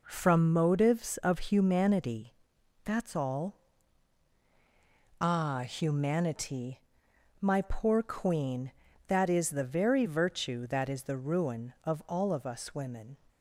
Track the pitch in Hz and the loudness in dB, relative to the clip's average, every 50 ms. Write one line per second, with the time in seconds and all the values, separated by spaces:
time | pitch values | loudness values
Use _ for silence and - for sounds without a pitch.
0 | _ - - - - 185 170 165 165 165 165 165 165 170 185 185 214 233 240 226 | _ -14 -12 0 4 4 6 6 6 4 4 4 4 4 4 6 6 4 4 2
1 | - - - - - 180 175 - - - 208 202 196 190 180 180 190 202 202 185 | -2 -10 -8 -2 0 0 0 0 0 2 2 4 4 4 4 4 4 4 2 2
2 | - 123 117 110 110 113 _ _ _ _ _ _ _ _ _ _ _ 208 214 233 | 0 -4 -6 -6 -10 -14 _ _ _ _ _ _ _ _ _ _ _ -4 -4 -4
3 | - - - 170 139 131 131 139 165 202 - _ _ _ _ _ _ _ _ _ | -4 -4 -4 -4 -2 -2 -2 -4 -4 -6 -8 _ _ _ _ _ _ _ _ _
4 | _ _ _ _ _ _ _ _ _ _ _ _ _ _ _ _ _ _ _ _ | _ _ _ _ _ _ _ _ _ _ _ _ _ _ _ _ _ _ _ _
5 | _ _ - - 165 170 175 170 160 147 135 127 123 120 - - 170 156 147 143 | _ _ -6 -2 0 0 2 2 0 0 -2 -4 -4 -6 -4 -2 0 0 2 2
6 | 143 143 147 165 175 170 143 - - - 139 127 120 127 127 _ _ _ _ _ | 0 2 2 2 0 0 -2 -4 -8 -8 -6 -6 -6 -8 -12 _ _ _ _ _
7 | _ _ _ _ _ _ _ _ 202 196 190 196 190 - - - - 220 220 226 | _ _ _ _ _ _ _ _ 0 2 2 2 0 0 -2 0 2 2 2 2
8 | 220 - - - - 185 170 156 139 131 127 123 131 131 _ _ _ _ _ _ | 0 -4 -10 -2 0 0 0 2 0 -2 -4 -6 -8 -10 _ _ _ _ _ _
9 | _ - 190 190 190 175 175 175 165 - 151 139 135 127 135 165 196 233 269 269 | _ 0 2 2 4 4 2 2 2 0 -2 -4 -4 -2 -2 0 2 2 2 2
10 | 247 175 147 156 170 180 - - - - 123 120 123 120 139 135 135 135 139 131 | 0 0 0 0 0 0 0 -4 -6 -6 -6 -6 -4 -2 -2 -2 -2 -2 -4 -6
11 | - - 139 131 131 143 165 185 175 135 117 113 117 123 - _ _ 160 160 151 | -6 -6 -6 -6 -2 -2 0 0 0 -2 -4 -6 -8 -10 -14 _ _ -4 -4 -4
12 | - - 175 180 196 202 175 135 - 131 120 - - - - 147 139 127 120 117 | -6 -6 -4 -2 0 0 -2 -2 -4 -8 -10 -8 -12 -10 -8 -8 -8 -6 -8 -10
13 | 110 120 139 _ _ _ _ _ | -12 -16 -18 _ _ _ _ _